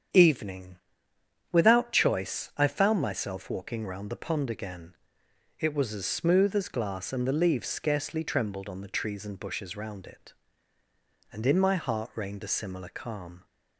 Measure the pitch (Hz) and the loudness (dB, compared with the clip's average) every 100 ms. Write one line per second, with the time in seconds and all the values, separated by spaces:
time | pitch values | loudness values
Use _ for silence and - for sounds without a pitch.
0 | _ 190 170 135 101 95 92 90 _ _ | _ 8 8 6 -6 -8 -12 -18 _ _
1 | _ _ _ _ _ 170 180 240 - - | _ _ _ _ _ 6 6 6 4 2
2 | 143 98 95 - - - 143 - 202 214 | 2 2 -2 -8 -10 0 0 4 2 4
3 | 117 95 107 95 - 104 - 113 104 95 | 0 -2 -6 -6 -4 -6 -4 -4 -4 -6
4 | 104 117 - 156 131 110 95 90 85 _ | -6 -8 -2 -2 0 -4 -6 -8 -14 _
5 | _ _ _ _ _ _ 156 147 117 104 | _ _ _ _ _ _ -2 0 0 -2
6 | 90 - 165 185 196 202 185 127 104 95 | -6 -2 4 4 4 0 -2 -2 -2 -4
7 | - 127 123 147 175 131 - - 151 147 | -4 -2 0 2 2 2 -2 -4 -2 -2
8 | - 156 160 139 107 98 98 95 98 - | -2 -6 -2 -2 -2 -4 -8 -8 -6 -4
9 | 110 101 104 95 95 - 92 101 110 104 | -4 -6 -8 -8 -8 -8 -8 -8 -8 -8
10 | 90 - - _ _ _ _ _ _ _ | -12 -18 -20 _ _ _ _ _ _ _
11 | _ _ _ 101 117 175 190 185 - 110 | _ _ _ 0 4 4 4 2 0 -2
12 | 110 - 98 101 98 - 101 92 90 - | -2 -6 -6 -6 -6 -4 -4 -8 -8 -10
13 | 117 107 87 90 _ _ _ | -8 -8 -10 -14 _ _ _